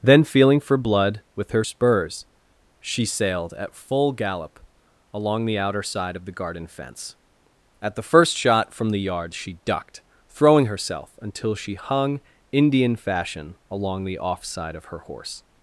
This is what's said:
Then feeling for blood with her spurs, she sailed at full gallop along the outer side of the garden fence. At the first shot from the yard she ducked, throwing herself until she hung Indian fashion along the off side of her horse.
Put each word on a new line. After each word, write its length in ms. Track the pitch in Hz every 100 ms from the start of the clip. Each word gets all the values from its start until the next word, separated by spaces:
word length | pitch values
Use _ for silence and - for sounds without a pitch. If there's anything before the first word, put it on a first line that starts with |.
Then 200 | 123 147
feeling 360 | 151 139 135 143
for 180 | - 139
blood 440 | 120 101 98 107 _
with 160 | - 101
her 120 | 113
spurs, 640 | 110 - 123 107 82 - - _ _ _ _ _
she 260 | - -
sailed 480 | 113 - 98 90 85
at 200 | - 98
full 380 | - - 135 143
gallop 480 | 127 101 92 78 - - _ _ _ _
along 320 | 104 104 110
the 140 | 113 107
outer 240 | 98 101
side 320 | - 104 90
of 100 | 90
the 80 | 92
garden 360 | 92 87 85 82
fence. 480 | - 64 - - - _ _ _ _ _ _
At 140 | 104 104
the 60 |
first 360 | - 160 165 -
shot 340 | 127 113 -
from 180 | - 110
the 100 | 104
yard 340 | 95 87 85
she 240 | - - 85
ducked, 360 | - 90 - - _ _ _
throwing 380 | - 151 151 120
herself 440 | 101 - 78 - -
until 360 | 110 - 113 104
she 180 | -
hung 460 | 101 - 135 139 143 _ _ _
Indian 420 | 139 147 135 123
fashion 600 | 113 - 90 85 - 78 92 _
along 340 | 101 98 95
the 140 | 95 92
off 260 | 90 90
side 320 | - - 80 78
of 100 | -
her 120 | 82
horse. 440 | - 65 - - _ _